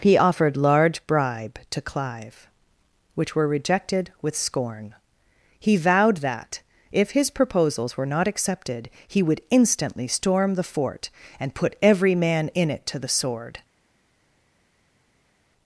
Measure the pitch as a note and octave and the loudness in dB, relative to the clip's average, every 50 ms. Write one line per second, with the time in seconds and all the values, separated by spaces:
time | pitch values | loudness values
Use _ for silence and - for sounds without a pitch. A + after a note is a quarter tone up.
0 | - G3+ F#3+ - E3+ F3+ E3 - E3 D3+ C3+ C#3 C#3+ C#3+ C#3+ D3+ D#3+ E3+ D#3 - | 6 6 6 6 6 4 4 2 0 0 2 2 2 4 6 6 4 4 2 -2
1 | _ - D#3 D3+ C#3 B2+ A#2+ A2+ A2+ G#2+ _ - - _ - D3+ - - - D3 | _ -2 0 0 0 -2 -4 -8 -12 -12 _ -18 -14 _ -10 -10 -10 -6 -6 -6
2 | C#3 B2+ A#2+ A2+ A2 A2 - - - _ _ _ _ _ _ _ _ _ _ _ | -6 -6 -8 -10 -14 -18 -20 -20 -20 _ _ _ _ _ _ _ _ _ _ _
3 | _ _ _ - E3 - - D#3+ D3+ D3 D3 C#3+ C#3+ - F3+ G3 - - G3 F#3+ | _ _ _ -6 -6 -2 -2 -2 0 0 0 -2 0 0 -2 -2 0 -2 -4 -4
4 | F3+ - _ _ - D3+ D3+ - - - - C#3 B2 A#2 A2 G#2+ A2 G#2 - _ | -4 -6 _ _ -8 -6 -6 -4 -8 -4 -4 -4 -6 -6 -8 -12 -14 -16 -18 _
5 | _ _ _ _ _ _ _ _ _ _ _ _ - G#3+ G#3+ F3+ D3+ F3+ F3+ F#3+ | _ _ _ _ _ _ _ _ _ _ _ _ 0 2 2 4 4 2 4 4
6 | G#3 A3+ A3 D#3+ C#3 C3+ A#2+ A2+ - _ - - _ _ _ _ _ _ - - | 4 4 2 0 -2 -6 -6 -6 -10 _ -16 -16 _ _ _ _ _ _ 0 0
7 | G#3 - - C#4 C#4+ - _ - C4 B3+ - F#3 E3 D3+ C#3+ - A#2 A#2+ - - | 0 2 0 0 0 0 _ 0 0 2 2 2 2 2 0 -4 -6 -6 -4 -6
8 | C3+ C#3 C#3+ D#3 F#3 G#3 F#3+ - - - F#3 - _ - B2 A#2 A2+ - _ - | -6 -4 -2 -2 -2 -2 -2 -4 -4 -4 -4 -6 _ -10 -10 -10 -10 -16 _ -20
9 | - _ - G3 F#3 D#3 D#3 - _ _ B3 B3+ A#3+ G3+ - - D#3 B2 - - | -20 _ 0 0 2 2 0 -2 _ _ 4 4 6 4 2 -2 -4 -6 -4 -8
10 | B2 A#2+ - - - G3 F#3 F#3+ G3 G3 G3 F3+ F#3 - - D#3+ C3+ A2+ - - | -6 -6 -6 -2 0 0 0 2 0 0 -2 -2 -4 -4 -2 -2 -2 -2 -4 -10
11 | - - _ - - - - - - C#3 - - F3+ - - _ - G#3 G#3+ F3 | -16 -16 _ -20 -20 -20 -10 -8 -8 -8 -4 -2 -4 -4 -2 _ 4 4 4 6
12 | F#3+ F#3+ F3+ F3+ E3 E3 E3 D#3+ D#3 - _ F3+ F3 D3+ B2+ - _ - - C#3+ | 4 2 2 2 2 0 0 0 -2 -2 _ 0 0 0 -2 -4 _ -10 -8 -8
13 | B2 B2+ - - - C3 A#2 A2+ A#2 B2 - - _ _ _ _ _ _ _ _ | -6 -4 -4 -2 -2 -4 -4 -6 -10 -14 -16 -18 _ _ _ _ _ _ _ _
14 | _ _ _ _ _ _ _ _ _ _ _ _ _ _ _ _ _ _ _ _ | _ _ _ _ _ _ _ _ _ _ _ _ _ _ _ _ _ _ _ _
15 | _ _ _ _ _ _ _ _ _ _ _ _ _ | _ _ _ _ _ _ _ _ _ _ _ _ _